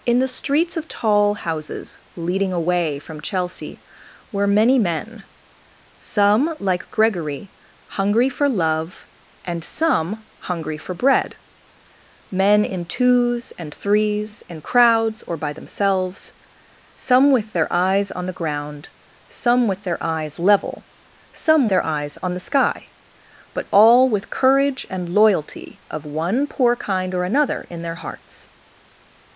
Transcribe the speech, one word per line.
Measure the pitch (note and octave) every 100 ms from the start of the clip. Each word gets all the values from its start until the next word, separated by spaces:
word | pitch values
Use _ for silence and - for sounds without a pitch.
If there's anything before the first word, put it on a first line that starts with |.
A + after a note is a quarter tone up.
In | - B3
the | C4
streets | - - C#4+ E4+ E4
of | D#4
tall | - A3 G#3 G#3
houses | G#3 E3+ D#3 D#3 C3 - - _
leading | - E3 F#3 F#3+
away | F3+ E3 F3 E3 C#3+
from | - D#3
Chelsea | - F#3+ F3+ - D3 - _ - - - -
were | G3 G3+
many | G3+ A3+ C4
men, | F3+ E3 - - - _ _ _ _ _ _ _
some, | - G#3+ G3+ G#3+ D#4 D#4
like | G3 F3+ -
Gregory, | - A3 F#3+ D3+ C#3+ G3 _ _ _
hungry | _ - G3+ G#3+ C4
for | - C#4+
love, | A3 D#3+ D#3+ D#3+ - - _ _ _
and | - E3+
some | - - D#4+ G3 D#3+ A3 - _
hungry | - E3+ D#3+ D3+
for | -
bread | F3 C4 G#3 - - _ _ _ _ _ _ _ _ _
men | F#3 G3 G#3
in | G#3 F#3
twos | E3+ - B3 B3 A#3+ A#3+ - -
and | D#3
threes, | - G3+ G#3 G#3+ G#3 G#3+ - -
in | E3
crowds, | - B3 A#3+ A3+ A3+ A3
or | -
by | D#3+ D3+
themselves, | D3+ C#3+ - G3 F#3+ F#3 F#3 - _ _ _ _ _ _
some | - - B3+ C#4+
with | C4 -
their | F3 D#3
eyes | F3 F#3 G3 G3
on | -
the | F3+
ground, | F3 D#3+ D3 D3 D3 - _ _ _ _
some | - A#3+ B3 A#3
with | F#3
their | F#3 E3+
eyes | D#3+ D#3+ D#3 -
level, | F3+ G3+ - - - _ _ _ _
some | - - D#4 A#3
their | F#3+
eyes | - D3+ D3 -
on | F3+
the | F3+
sky, | - C#4 A3 - - _ _ _ - - -
but | - -
all | G3 A3 B3 C4
with | G3+ -
courage | - C4 C4+ C#4 C4 -
and | F#3 F3
loyalty | F#3 A3 F3+ D3+ - - - _
of | D3+ D3
one | D3+ E3 A#3+ C#4+
poor | - A#3+
kind | A#3+ - F#3 F#3
or | F3+
another | F3+ C4 C4+ G2+ -
in | E3+
their | E3+
hearts. | E3 C#3 - - - - _ _ _ _ _ _ _ _